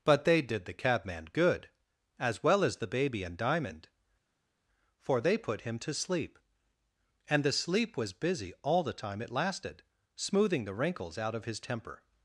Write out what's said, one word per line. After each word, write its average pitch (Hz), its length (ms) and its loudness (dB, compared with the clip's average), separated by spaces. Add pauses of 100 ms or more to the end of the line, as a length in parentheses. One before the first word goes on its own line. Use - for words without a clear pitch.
But 143 220 6
they 165 160 6
did 110 240 -4
the 95 80 -10
cabman 92 580 -2
good 151 380 2 (480)
as 120 260 -2
well 185 200 4
as 131 140 0
the 101 160 -6
baby 123 300 0
and 87 120 -8
Diamond, 113 540 -2 (1080)
for 131 220 0
they 175 180 2
put 110 260 -6
him 117 140 -4
to 151 160 -6
sleep, 156 460 -4 (920)
and 147 140 4
the 143 80 4
sleep 190 460 0
was 107 160 -2
busy 131 400 -4 (100)
all 170 180 4
the 131 120 -4
time 101 280 -6
it - 80 -6
lasted, 131 540 -4 (320)
smoothing 190 480 2
the 98 120 -6
wrinkles 113 420 -4
out 110 180 -2
of 110 80 -6
his 113 160 -6
temper. - 460 -8 (200)